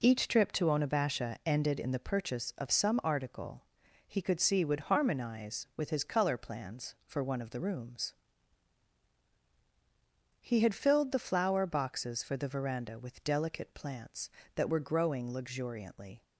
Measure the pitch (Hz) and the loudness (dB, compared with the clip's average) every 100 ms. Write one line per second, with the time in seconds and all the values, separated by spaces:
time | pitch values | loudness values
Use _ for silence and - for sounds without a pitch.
0 | 240 254 - 233 202 - 165 151 143 147 | 6 4 4 4 4 2 2 2 2 2
1 | 147 - 120 113 - 147 147 143 - 127 | 0 0 -4 -2 0 2 2 0 0 -2
2 | - 202 - 120 - - - - 208 233 | 0 -2 0 -4 -6 -6 0 2 2 2
3 | - 147 127 - - 120 _ _ _ _ | 0 -2 -4 -8 -10 -10 _ _ _ _
4 | _ 202 185 170 - 196 151 143 - 226 | _ -2 0 2 4 4 2 0 2 2
5 | 277 135 117 110 107 - - - 151 151 | 4 0 -4 -6 -8 -8 -10 -6 -2 -2
6 | - 226 190 123 - 113 95 120 - - | 0 2 2 0 -4 -8 -8 -10 -12 -16
7 | _ 147 135 127 117 123 180 165 117 120 | _ -4 -2 -4 -4 -4 -4 -4 -8 -8
8 | - _ _ _ _ _ _ _ _ _ | -10 _ _ _ _ _ _ _ _ _
9 | _ _ _ _ _ _ _ _ _ _ | _ _ _ _ _ _ _ _ _ _
10 | _ _ _ _ - 233 220 - 277 294 | _ _ _ _ 0 4 4 4 4 4
11 | 277 254 - 180 185 190 190 151 131 - | 4 -2 0 0 2 2 0 0 -2 -4
12 | 123 120 - 135 139 139 135 127 117 113 | -6 -6 -4 -4 -2 -2 -2 -4 -6 -8
13 | 123 - - 147 160 - - - 143 127 | -12 -6 0 0 0 -4 -10 -10 -10 -8
14 | 113 - - - - - 104 160 135 160 | -10 -12 -12 -14 -8 -2 0 0 0 2
15 | 165 135 120 127 120 127 123 113 95 - | 2 0 -4 -6 -6 -6 -6 -6 -10 -12
16 | 98 104 _ | -14 -14 _